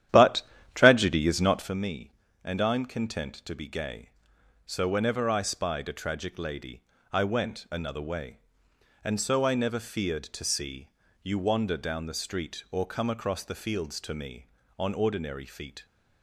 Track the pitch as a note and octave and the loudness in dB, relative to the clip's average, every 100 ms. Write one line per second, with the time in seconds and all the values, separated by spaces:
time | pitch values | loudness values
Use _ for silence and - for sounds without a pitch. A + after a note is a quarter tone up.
0 | _ B2 A#2+ - - - - - B2+ B2 | _ 8 8 6 -8 -20 -16 8 8 10
1 | G2 D#2 D#2 E2 F#2 F2+ - F#2+ G2+ C#2+ | 4 4 2 4 4 4 0 -4 -4 -6
2 | - _ _ _ - F#2+ G#2+ B2 B2 A#2+ | -14 _ _ _ -6 0 2 0 -2 -4
3 | A2+ - C#2 - - E2+ D2 E2+ C#2+ A1+ | -4 -4 -6 -10 -12 -10 -6 -6 -6 -10
4 | - _ _ _ _ _ - - F#2 G2+ | -16 _ _ _ _ _ -10 -2 2 2
5 | A#2 A#2+ A#2 G#2+ G2 - F2+ D2+ D2 D2 | 2 2 2 2 0 -2 -2 -2 -4 -6
6 | D#2+ D#2+ F2 - D#2+ C#2+ B1+ A#1+ _ _ | -6 -4 -6 -6 -6 -6 -10 -16 _ _
7 | _ F#2+ G2+ A#2 E2 - - E2+ D2+ C#2+ | _ 0 2 0 -2 -6 -8 -6 -4 -6
8 | D2+ E2+ C2 - _ _ _ _ _ _ | -6 -6 -8 -16 _ _ _ _ _ _
9 | - G#2 - C3+ C3 B2+ A#2 A2+ - - | -2 -2 2 2 4 2 0 -2 -6 -2
10 | F#2 D#2 - - - - C#2 C2+ C#2 _ | 0 -2 -6 -6 -2 -2 -4 -10 -16 _
11 | _ _ F#2 G2 F#2+ A2 G#2+ D#2 D#2+ D#2+ | _ _ -4 0 2 2 2 -2 -2 -4
12 | D#2+ - - F#2+ E2 - - F#2 F#2 - | -6 -8 -6 -6 -6 -10 -6 -4 -2 -2
13 | A#2 A2+ G2+ F#2 - F#2 A2+ G#2 D#2 - | -2 -2 -2 -4 -6 -8 -4 -4 -4 -8
14 | - D#2 C#2 A#1+ - _ _ - F#2+ F#2+ | -8 -8 -8 -14 -20 _ _ -6 -4 0
15 | A2 G2+ D2+ C#2 C#2 - C#2+ - - _ | 0 0 -6 -8 -12 -14 -14 -14 -20 _
16 | _ _ | _ _